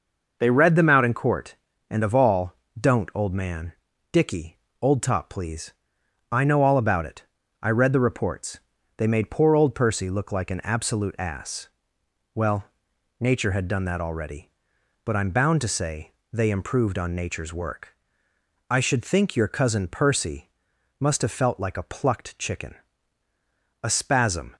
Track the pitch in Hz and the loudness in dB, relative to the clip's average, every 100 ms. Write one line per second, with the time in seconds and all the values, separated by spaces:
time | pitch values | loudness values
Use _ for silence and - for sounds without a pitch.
0 | _ _ _ _ 120 123 165 165 160 139 | _ _ _ _ 4 6 6 6 6 6
1 | 120 113 123 85 - - _ _ _ 110 | 4 0 0 0 -4 -20 _ _ _ -2
2 | 107 127 123 95 90 _ _ - 139 123 | 2 4 4 2 -2 _ _ -2 2 2
3 | 90 101 104 95 92 82 85 _ _ _ | 0 -2 -2 -2 -4 -6 -10 _ _ _
4 | _ 170 - 90 80 _ _ _ 127 139 | _ 0 0 -4 -8 _ _ _ 0 2
5 | - 98 - 101 85 80 - _ _ _ | 0 -2 -4 -8 -8 -8 -14 _ _ _
6 | _ _ _ 120 139 147 139 139 110 90 | _ _ _ 0 2 4 4 4 2 0
7 | 73 - _ _ _ _ 110 113 131 135 | -2 -12 _ _ _ _ -2 2 2 2
8 | 120 - 98 - - - _ _ _ - | 0 -2 -6 -6 -12 -16 _ _ _ -4
9 | 110 113 101 - 156 151 151 - 117 - | 0 0 -2 2 4 4 2 2 0 0
10 | 92 98 - 98 92 90 95 113 - 110 | -4 -4 -4 -4 -4 -6 -4 -4 -2 -2
11 | 101 - 90 69 - - - _ _ _ | -4 -4 -8 -8 -12 -12 -14 _ _ _
12 | _ _ _ 110 110 104 - _ _ _ | _ _ _ -2 0 0 -4 _ _ _
13 | _ _ 123 127 107 98 90 98 92 87 | _ _ 0 0 0 -2 -2 -2 -2 -4
14 | 82 80 76 73 - _ _ _ _ _ | -4 -6 -8 -12 -16 _ _ _ _ _
15 | - 104 98 92 147 160 110 - 85 78 | -4 -2 0 2 2 2 -2 -4 -6 -8
16 | - _ _ 110 110 98 - 127 110 95 | -14 _ _ 0 0 0 0 0 0 -2
17 | 87 90 87 - 80 85 82 - - _ | -4 -4 -6 -8 -8 -8 -8 -10 -16 _
18 | _ _ _ _ _ _ _ 127 127 127 | _ _ _ _ _ _ _ 0 0 -2
19 | - 190 202 - 107 - 127 107 90 - | 0 0 2 0 -2 0 0 0 -4 0
20 | 143 135 87 69 _ _ _ _ _ _ | 0 2 -4 -8 _ _ _ _ _ _
21 | 143 143 123 - 127 - 95 - - - | -2 0 -4 0 -2 0 -6 -6 -12 -2
22 | 135 113 - - - 87 - - _ _ | -2 -2 -8 -10 -8 -8 -10 -18 _ _
23 | _ _ _ _ _ _ _ _ 113 - | _ _ _ _ _ _ _ _ -4 -4
24 | - 135 117 85 60 | 2 2 4 0 -8